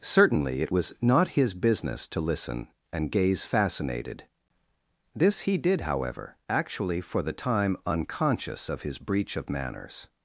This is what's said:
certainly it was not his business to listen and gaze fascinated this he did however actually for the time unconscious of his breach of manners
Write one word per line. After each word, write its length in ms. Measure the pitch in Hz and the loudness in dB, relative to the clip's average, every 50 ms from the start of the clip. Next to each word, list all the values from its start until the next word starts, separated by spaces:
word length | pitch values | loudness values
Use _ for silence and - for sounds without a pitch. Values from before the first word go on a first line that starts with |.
certainly 600 | - - - 190 202 165 - 80 71 65 65 67 | -4 2 6 6 6 6 6 2 2 0 0 -2
it 120 | 78 - | 0 2
was 220 | 90 90 85 - - _ | 2 2 2 0 -4 _
not 280 | - 120 123 151 185 175 | 2 4 6 4 4 2
his 260 | - 143 135 110 90 | 2 2 2 2 0
business 520 | 90 101 117 113 - - 67 58 57 - - | 0 2 2 2 2 0 -4 -4 -6 -10 -6
to 120 | - 85 | -4 -2
listen 480 | 80 80 78 71 - - 60 58 58 - _ _ _ _ | 0 0 0 -2 -2 -4 -6 -6 -6 -10 _ _ _ _
and 180 | - 80 78 73 | -4 -2 -2 0
gaze 340 | - 101 92 95 95 92 - | 2 4 4 4 2 0 -2
fascinated 800 | - - 113 101 90 - - 76 65 60 60 60 62 52 - - _ _ _ _ _ _ _ _ _ _ _ _ _ _ _ _ _ _ | 0 2 2 2 2 0 -4 -4 -4 -4 -4 -6 -8 -10 -12 -14 _ _ _ _ _ _ _ _ _ _ _ _ _ _ _ _ _ _
this 260 | 107 160 202 208 - | 2 2 2 2 2
he 180 | - 196 202 | 0 0 0
did 240 | 160 127 175 190 156 | 2 2 0 0 0
however 540 | - 80 71 67 65 62 58 53 52 - - _ _ | 0 -2 -2 0 -2 -4 -6 -8 -12 -14 -16 _ _
actually 540 | - 110 139 165 - - - 107 90 87 87 | -2 -2 -2 -2 -4 -4 -4 -2 0 0 -2
for 200 | 87 - - 104 | -4 -2 -2 -2
the 100 | 76 76 | -2 -2
time 440 | 78 - - 127 117 104 101 98 92 - _ | -6 -4 -2 0 2 2 2 2 0 -2 _
unconscious 840 | 98 85 82 76 - - - 160 147 123 - - - 52 - - - | -2 0 0 -2 -4 -4 -2 0 0 0 0 -4 -8 -8 -8 -6 -6
of 140 | 76 - | -6 -4
his 160 | - 76 69 - | -4 -6 -6 -6
breach 380 | - - 98 101 101 - - | -4 -2 -2 -2 -2 -2 -6
of 120 | 80 69 - | -6 -4 -4
manners 600 | 71 69 67 64 52 50 50 - - - - _ _ _ | -4 -2 -4 -6 -6 -10 -12 -14 -14 -16 -18 _ _ _